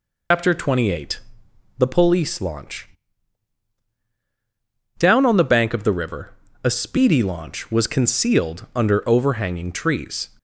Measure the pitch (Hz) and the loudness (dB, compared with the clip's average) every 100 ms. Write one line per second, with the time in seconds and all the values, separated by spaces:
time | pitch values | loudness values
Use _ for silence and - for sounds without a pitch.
0 | _ _ _ 175 185 165 - 127 110 85 | _ _ _ 0 2 0 0 0 0 -2
1 | 71 - - - - - _ - 123 - | -6 -10 -12 -20 -20 -20 _ -2 0 4
2 | 175 180 156 - 92 71 - - - _ | 4 2 -2 -6 -8 -8 -14 -16 -16 _
3 | _ _ _ _ _ _ _ _ _ _ | _ _ _ _ _ _ _ _ _ _
4 | _ _ _ _ _ _ _ _ _ _ | _ _ _ _ _ _ _ _ _ _
5 | 175 233 269 208 139 120 113 110 104 87 | 4 4 4 4 4 2 2 0 0 -2
6 | 80 73 - - _ _ 127 - - 254 | -4 -10 -14 -20 _ _ -4 -4 -4 0
7 | 262 143 98 85 78 - - 113 110 - | 2 4 0 -4 -10 -14 -2 -2 0 0
8 | 120 - 233 196 82 82 - 123 107 101 | -2 -2 0 0 0 -8 -8 -2 0 0
9 | - 120 135 113 98 87 87 - 165 120 | 2 2 2 -2 -4 -4 -8 -6 -4 -4
10 | - - - _ | -6 -12 -12 _